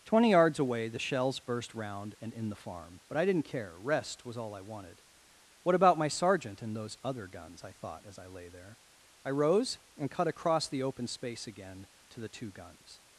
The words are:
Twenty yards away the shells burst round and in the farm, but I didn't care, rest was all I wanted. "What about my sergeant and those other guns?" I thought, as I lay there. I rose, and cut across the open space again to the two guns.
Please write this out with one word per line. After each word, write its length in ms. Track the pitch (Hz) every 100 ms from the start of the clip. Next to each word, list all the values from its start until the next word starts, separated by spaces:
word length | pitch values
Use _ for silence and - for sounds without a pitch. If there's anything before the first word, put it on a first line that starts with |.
Twenty 280 | - 220 233
yards 280 | 185 165 151
away 300 | 131 117 113
the 100 | 113
shells 400 | - 131 131 127
burst 340 | - 120 113
round 420 | 110 107 101 104 -
and 140 | 113
in 160 | 117 110
the 60 |
farm, 460 | 101 113 87 82 92 -
but 100 | 147
I 100 | 185
didn't 180 | 185
care, 340 | - 139 98 82
rest 460 | 117 151 107 -
was 120 | 123 120
all 180 | 110
I 80 | 101
wanted. 400 | 95 107 92 90 - - - - - _
"What 120 | 175
about 240 | 180 185 160
my 100 | 151
sergeant 540 | - 180 190 117 98
and 120 | 113
those 220 | 107 107 -
other 240 | 123 127 95
guns?" 340 | 92 82 87
I 100 | 98
thought, 340 | - 101 80 101
as 120 | 95
I 80 | 92
lay 220 | 92 87
there. 320 | 87 92 113 - - _ - 131
I 40 |
rose, 480 | 139 147 196 262 - - -
and 120 | 135
cut 160 | - 165
across 420 | - 170 160 -
the 140 | 135
open 240 | 131 - 120
space 400 | - 127 117 -
again 400 | 101 95 95 98 - -
to 120 | -
the 100 | 110
two 200 | - 110
guns. 520 | 95 90 82 - - -